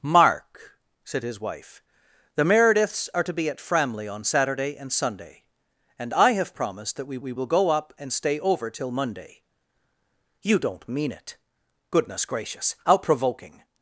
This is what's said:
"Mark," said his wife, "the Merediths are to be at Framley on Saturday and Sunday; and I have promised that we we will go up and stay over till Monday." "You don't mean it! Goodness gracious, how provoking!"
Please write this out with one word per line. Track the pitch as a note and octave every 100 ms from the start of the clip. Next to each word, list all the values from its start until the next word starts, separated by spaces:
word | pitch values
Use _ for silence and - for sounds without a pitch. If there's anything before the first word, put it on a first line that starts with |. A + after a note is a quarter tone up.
"Mark," | C#3+ E3+ D3 D#2 _ - - _ _ _
said | - C3+
his | A#2 G#2
wife, | G#2 D#2 - - _ _ _ _ _
"the | -
Merediths | D#3 G#3+ A#3 G#3 G#3+ - -
are | F3
to | E3+
be | E3 D#3
at | C3+
Framley | - E3+ C#3 G#2+ G#2+
on | G#2
Saturday | G#2 - C3+ C3+ C#3
and | C#3 C3+
Sunday; | - C3 G2 E2 - _ _ _ _ _ -
and | A#2+
I | C#3+ A3+
have | G#3 F3
promised | - A2+ F#2+ G#2+ -
that |
we | C3+ C3
we | C3
will | B2 B2+
go | E3 F#3
up | D3+ - -
and | C#3
stay | - D3 D3
over | F#3+ F3 A2+
till | - B2+
Monday." | B2 C3 F#2 E2 _ _ _ _ _ _ _ _ _ _ _
"You | G3 G#3
don't | B2+ F#2 -
mean | C3+ D3
it! | F#2+ - - _ _ _ _ _
Goodness | E3+ - F#2
gracious, | - A#2 G#2+ - - -
how | - F#3
provoking!" | - C3+ C3 A#2+ F#2 C#2+ _ _